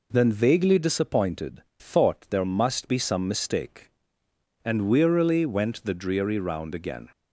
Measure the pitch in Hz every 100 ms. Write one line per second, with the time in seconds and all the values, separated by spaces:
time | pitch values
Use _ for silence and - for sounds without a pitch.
0 | _ 120 120 104 117 170 190 190 160 -
1 | 156 123 95 85 73 60 _ _ - 175
2 | 113 - - 98 92 95 123 - - 127
3 | - 92 92 104 - 95 64 - - _
4 | _ _ _ _ _ _ 110 110 101 127
5 | 165 170 165 165 160 101 107 117 107 90
6 | 92 95 101 107 90 80 80 85 85 62
7 | 58 _ _